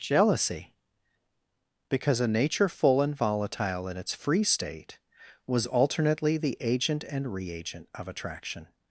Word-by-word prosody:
Jealousy? - - +2 1.1
Because 135 -1 +1
a 125 - +2
nature 140 - +3
full 140 -5 +4
and 145 +1 -2
volatile 105 -5 -2
in 90 -1 -7
its 90 - -4
free 170 +9 +1
state, 80 - 0 0.5
was 120 -2 0
alternately 150 +5 +2
the 150 -6 -2
agent 125 +6 0
and 135 -3 -5
reagent 85 -3 -8
of - - -10
attraction. - - -8
125 Hz, 130 wpm, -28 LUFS, 105-150 Hz, 1.1 s, full